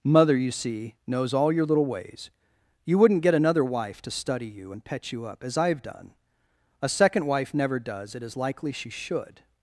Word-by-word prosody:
"Mother, 155 +1 +7
you 125 0 -1
see, 115 -2 -6
knows 125 +1 -2
all 145 +3 +4
your 160 0 +2
little 155 -1 +3
ways; 125 - -9 0.5
you 175 +3 +3
wouldn't 205 -5 +7
get 175 0 +5
another 160 -1 +4
wife 115 -6 -4
to - - -11
study 125 -6 -4
you 95 -2 -14
and 105 +3 -14
pet 135 -3 -8
you 115 -1 -7
up 110 +1 -12
as 125 +2 -6
I've 165 -5 +1
done 115 - -15 0.7
a 140 - -1
second 195 0 +4
wife 140 -2 -1
never 135 -3 0
does; 105 -3 -10
it 125 - -10
is 115 +1 -11
likely 135 +3 -4
she 115 -3 -9
should. - - -7
130 Hz, 205 wpm, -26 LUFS, 115-155 Hz, 0.7 s, Mother